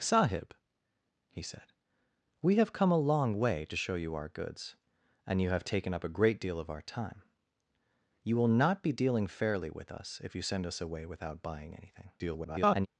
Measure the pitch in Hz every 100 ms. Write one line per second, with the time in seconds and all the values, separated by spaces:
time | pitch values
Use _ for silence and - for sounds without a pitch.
0 | - 226 147 92 - - _ _ _ _
1 | _ _ _ - - - _ _ _ _
2 | _ _ _ _ 165 208 214 - 190 170
3 | 143 151 127 104 120 80 78 85 - 90
4 | 82 76 76 - 87 - - - _ _
5 | _ _ - 95 92 90 - 101 92 85
6 | 82 82 110 101 92 82 80 78 - -
7 | 104 - _ _ _ _ _ _ _ _
8 | _ _ 107 117 120 117 151 196 165 123
9 | 127 117 98 - 110 98 80 82 82 87
10 | - - - 92 - 95 87 - 85 82
11 | 82 82 80 78 82 76 78 - - -
12 | 90 _ 87 80 80 87 202 98 95